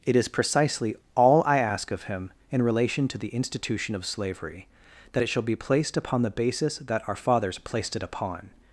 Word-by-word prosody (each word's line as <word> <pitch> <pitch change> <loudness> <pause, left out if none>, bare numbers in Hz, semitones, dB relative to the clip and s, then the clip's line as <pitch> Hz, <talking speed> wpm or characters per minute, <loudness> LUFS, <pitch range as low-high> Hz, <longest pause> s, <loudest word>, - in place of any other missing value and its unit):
It 125 - +2
is 120 -3 +5
precisely 145 -7 +1 0.2
all 130 +6 +8
I 145 -1 +5
ask 105 -5 -1
of - - -5
him 95 -2 -7 0.2
in 130 - +1
relation 120 +4 +2
to - - -6
the 105 - -7
institution 115 -3 -3
of 95 -1 -7
slavery, 95 -3 -6 0.5
that 125 - +2
it 120 - +2
shall 120 - 0
be 115 0 0
placed 140 +6 0
upon 130 -2 0
the 115 - 0
basis 125 +8 -1
that 115 -7 -3
our 100 - -3
fathers 105 -3 +1
placed - - -4
it - - -6
upon. - - -7
120 Hz, 200 wpm, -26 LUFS, 105-130 Hz, 0.5 s, all